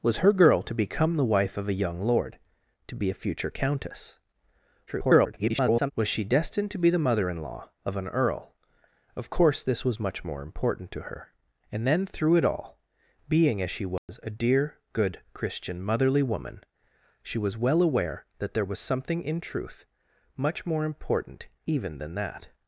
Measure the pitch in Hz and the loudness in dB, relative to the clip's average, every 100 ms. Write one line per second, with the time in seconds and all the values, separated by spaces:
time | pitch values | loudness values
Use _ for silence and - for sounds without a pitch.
0 | 120 - 190 196 165 92 - 113 104 - | 0 4 2 8 6 6 0 -2 -2 2
1 | 160 165 120 101 98 - 101 95 92 85 | 0 2 2 4 2 -2 -2 0 0 0
2 | 107 120 65 - _ _ _ _ - 117 | 0 0 0 -10 _ _ _ _ -14 -4
3 | 98 - 104 80 80 - 135 147 - - | -4 -2 -4 -4 -6 -2 -2 -2 -6 -10
4 | - - _ _ _ _ _ _ - - | -16 -18 _ _ _ _ _ _ -8 -4
5 | 139 139 101 - 107 127 123 117 139 - | 4 6 6 0 -2 2 4 4 2 0
6 | 107 - 104 135 160 - 208 180 170 175 | -2 -2 2 2 2 -4 -4 2 2 4
7 | 143 110 92 85 73 58 - _ - 98 | 2 2 0 -2 -8 -10 -14 _ -6 -4
8 | 95 127 123 71 - _ _ _ _ _ | -4 0 0 0 -8 _ _ _ _ _
9 | _ - - - 170 - - 120 131 110 | _ -10 -4 4 4 4 -2 0 0 -2
10 | 101 - 85 71 71 - 127 - 90 78 | -4 -4 -8 -8 -8 -2 -2 -2 -6 -8
11 | - - - _ _ _ _ 110 120 165 | -8 -12 -14 _ _ _ _ -2 0 0
12 | 190 - 156 170 127 - - _ _ _ | -2 0 4 4 4 0 -10 _ _ _
13 | _ _ - 156 156 101 90 - 95 92 | _ _ 0 4 4 2 -4 -4 -4 -4
14 | - 117 110 107 117 135 151 _ _ - | -6 -10 -10 -2 2 2 0 _ _ 0
15 | 98 - _ - 101 - - 87 98 113 | 0 -2 _ -6 -6 -4 -8 -6 -2 2
16 | 131 139 131 90 60 53 _ _ _ _ | 2 2 0 -2 -6 -12 _ _ _ _
17 | _ _ - 117 104 107 120 165 175 123 | _ _ -6 -2 -2 0 2 4 4 2
18 | 85 71 _ _ 101 110 98 98 - 131 | 0 -6 _ _ -4 -2 -2 -4 -2 -4
19 | - 170 - 165 - - 62 - _ _ | -2 -6 -4 -6 -6 -8 -8 -14 _ _
20 | _ _ _ - 143 - 170 156 156 151 | _ _ _ -4 -4 -2 -4 -2 -2 -4
21 | - 104 - 67 - _ - 151 92 73 | -2 -2 -2 -14 -18 _ -2 -2 -2 -6
22 | 76 92 98 - - _ | -6 -6 -6 -8 -18 _